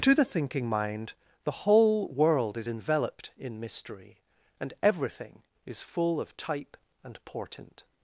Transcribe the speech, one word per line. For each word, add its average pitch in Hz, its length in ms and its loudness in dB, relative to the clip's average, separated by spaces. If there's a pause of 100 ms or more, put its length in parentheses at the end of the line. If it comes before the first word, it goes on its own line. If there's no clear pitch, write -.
To 269 140 6
the 277 100 4
thinking 139 420 -2
mind 107 460 -2 (300)
the - 260 -4
whole 214 400 6
world 131 480 2
is 113 120 -4
enveloped 117 720 -2
in 117 200 -8
mystery, 101 600 -12 (420)
and 139 220 -6
everything 139 580 0 (240)
is - 160 -10
full 170 400 -2
of - 160 -8
type - 400 -6 (300)
and 120 180 -14
portent. - 640 -12 (200)